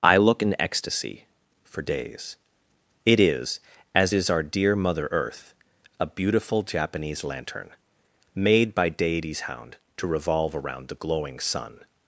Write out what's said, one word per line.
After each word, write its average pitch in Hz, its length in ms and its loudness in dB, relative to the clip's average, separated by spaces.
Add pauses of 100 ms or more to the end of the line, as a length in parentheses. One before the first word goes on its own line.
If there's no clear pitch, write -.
I 92 140 8
look 110 240 4
in 104 180 2
ecstasy - 640 -6 (440)
for 78 140 -10
days. 65 520 -8 (680)
It 113 140 6
is, 69 400 2 (340)
as 95 220 4
is 95 180 2
our 82 120 2
dear 98 340 0
mother 85 340 -2
earth, - 440 -4 (440)
a 80 80 -2
beautiful 104 560 0
Japanese 78 600 -6
lantern; 69 460 -10 (640)
made 107 400 4
by 87 160 2
Deity's 82 500 -2
hound 60 360 -12 (200)
to 92 100 -6
revolve 80 480 -2
around 65 320 -8
the - 80 -12
glowing 76 460 -6
sun. 57 380 -8 (280)